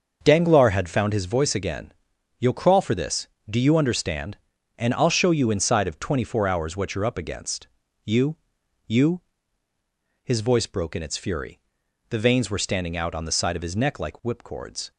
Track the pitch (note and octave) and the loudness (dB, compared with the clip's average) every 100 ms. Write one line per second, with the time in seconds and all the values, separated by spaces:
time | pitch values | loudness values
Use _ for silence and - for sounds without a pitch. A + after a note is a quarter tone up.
0 | _ _ - D#3 E3+ D#3 A#2+ F#2+ F2+ A#2 | _ _ 4 4 6 8 8 4 -2 0
1 | G#2 G#2 F2+ B2 C#3+ G#2 F2+ C2+ G#1 _ | 0 -2 -2 0 0 -2 -4 -6 -12 _
2 | _ _ _ _ B2 A#2+ F3+ F#3+ - F#2 | _ _ _ _ -2 2 4 4 2 -4
3 | C#2+ - - _ - A#2 C3 D#3+ C3+ - | -2 -6 -8 _ -4 0 4 4 2 -2
4 | - D2+ D#2+ - _ _ _ _ A#2 B2+ | -4 -6 -8 -12 _ _ _ _ -2 2
5 | D#3+ - F#3 D#3+ A#2+ G#2 - A2+ F#2 - | 2 2 2 2 2 0 0 0 0 -6
6 | - C#3 G#2+ A#2+ G2 F2+ D#2+ F#2 F#2 G2 | -4 -2 0 -2 0 0 -4 -6 -6 -4
7 | A2 F#2+ D#2 A#1+ - - - _ _ _ | -4 -4 -8 -10 -10 -10 -12 _ _ _
8 | - A2+ C#3 D#3 _ _ _ _ - A2 | 0 2 2 -4 _ _ _ _ -2 2
9 | D3 F3+ _ _ _ _ _ _ _ _ | 2 0 _ _ _ _ _ _ _ _
10 | _ _ - A#2 G#2+ A#2+ - G2+ E2 - | _ _ -4 -2 2 0 0 -6 -6 -6
11 | D#2 - G#2 D#2+ B1 - _ _ _ _ | -8 -8 -6 -6 -8 -16 _ _ _ _
12 | _ A2+ A#2 B2+ A2+ G2 - G2 F2 E2+ | _ 0 2 2 0 -4 -4 -4 -4 -4
13 | E2+ E2 D#2+ - F2+ E2+ E2+ F#2+ C#3 - | -6 -6 -6 -4 -4 -4 -4 -2 -2 -2
14 | D#2 - A#2 A#2 - C2+ A1 - - | -10 -8 -8 -8 -10 -14 -12 -12 -14